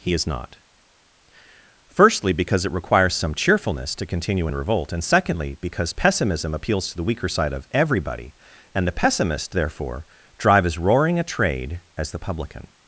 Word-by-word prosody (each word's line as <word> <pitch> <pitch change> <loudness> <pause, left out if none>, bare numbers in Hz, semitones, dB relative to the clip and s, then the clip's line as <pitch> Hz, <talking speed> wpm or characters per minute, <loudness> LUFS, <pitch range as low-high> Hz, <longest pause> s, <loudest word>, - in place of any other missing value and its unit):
He 90 - -1
is 85 - +1
not. 65 -6 -7 1.3
Firstly, 95 - +5
because 90 +1 0
it 95 - -2
requires 90 +1 +3
some 75 -2 -2
cheerfulness - - +1
to - - -6
continue 90 0 -2
in 75 -3 -4
revolt, 70 +4 -2
and 85 0 -4
secondly, 75 -4 +1
because 85 -1 -4
pessimism 80 -2 +1
appeals 95 +3 -2
to - - -8
the 85 - -6
weaker 115 -1 -2
side 80 -5 -1
of 65 -1 -9
everybody, - - 0 0.4
and 95 -2 0
the 90 - -1
pessimist, - - 0
therefore, 65 +5 -4 0.3
drive 100 -1 +6
as 85 -1 -2
roaring 145 - +3
a - - +1
trade 70 - -2 0.2
as - - -5
the - - -8
publican. - - -9
85 Hz, 170 wpm, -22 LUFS, 75-95 Hz, 1.3 s, drive